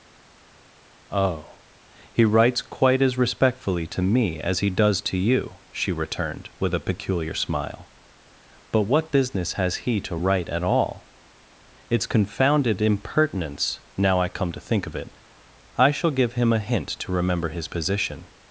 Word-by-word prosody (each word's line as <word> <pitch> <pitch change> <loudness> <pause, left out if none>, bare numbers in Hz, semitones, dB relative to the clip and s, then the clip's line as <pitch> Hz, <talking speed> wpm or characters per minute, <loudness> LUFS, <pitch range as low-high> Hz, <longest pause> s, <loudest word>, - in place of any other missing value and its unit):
'Oh, 95 -6 -2 0.5
he 115 - +5
writes 115 +3 +5
quite 130 0 +2
as 130 -1 +3
respectfully 125 -8 +1
to 90 - -3
me 95 -6 +1
as 90 +2 -1
he 100 - +1
does 105 0 +3
to 110 -3 -2
you,' 115 +8 +1
she - - -2
returned, - - -5
with - - -1
a - - 0
peculiar 85 -4 -3
smile. - - -4 0.8
'But 110 -1 +3
what 155 +8 +1
business 125 -11 +1
has 90 +2 -2
he 115 -5 +1
to 85 - -5
write 90 +1 0
at 85 +1 -3
all? 90 - 0 0.8
It's 120 - +1
confounded 115 +1 +2
impertinence, 100 - 0 0.2
now 95 -1 +3
I 90 - +1
come 90 -2 -4
to - - -9
think - - -1
of - - -8
it. - - -9 0.6
I 130 +4 +6
shall 165 +3 0
give 130 -4 +1
him 120 -2 +2
a 110 - +3
hint 105 - -2
to 90 - -5
remember 90 -2 0
his 80 0 -6
position. 95 +4 -2
100 Hz, 155 wpm, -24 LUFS, 90-125 Hz, 0.8 s, I